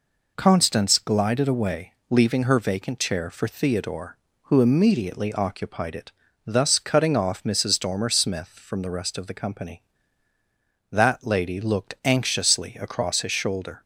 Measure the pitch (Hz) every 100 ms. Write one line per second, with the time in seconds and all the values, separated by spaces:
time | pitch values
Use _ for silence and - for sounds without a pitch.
0 | _ _ _ - 190 185 - 113 98 -
1 | - 104 104 123 139 123 101 82 92 _
2 | _ 123 113 131 123 131 107 95 - 120
3 | - 95 82 - 110 - 147 107 90 82
4 | 87 - _ _ _ 139 120 143 220 170
5 | 95 - 104 107 95 - - - 85 90
6 | - _ _ _ - 113 143 - - 151
7 | 160 135 92 92 110 101 104 95 98 95
8 | 113 - - 85 85 - - 101 92 87
9 | 90 - 90 95 104 101 87 82 _ _
10 | _ _ _ _ _ _ _ _ _ 101
11 | 120 123 117 101 87 92 110 101 - -
12 | 135 127 - - 92 - - - 98 -
13 | 90 - 92 - 107 95 90 80